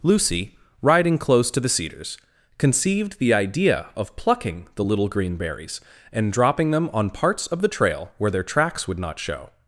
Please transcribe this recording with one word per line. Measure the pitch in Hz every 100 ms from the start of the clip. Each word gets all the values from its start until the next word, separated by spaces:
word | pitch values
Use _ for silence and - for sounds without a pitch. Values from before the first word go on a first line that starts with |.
Lucy, | 160 208 - 87 98 _ _ _
riding | 135 170 170 165
close | - 123 120
to | -
the | 123
cedars, | - 78 - - - _ _ _ -
conceived | 139 127 190 196 208 -
the | 123
idea | 107 98 135 190 78 -
of | - 104
plucking | - - 240 110 85 87
the | -
little | 98 104 101
green | 101 92 87
berries | 82 73 80 - _ - -
and | 113 107
dropping | 110 123 151 156
them | 156 170
on | 113 104
parts | - 170 196 -
of | 170
the | 208
trail | - 98 71 82 _
where | 104
their | 92
tracks | 92 147 160 - -
would | 90
not | 87 76
show. | - 67 67 _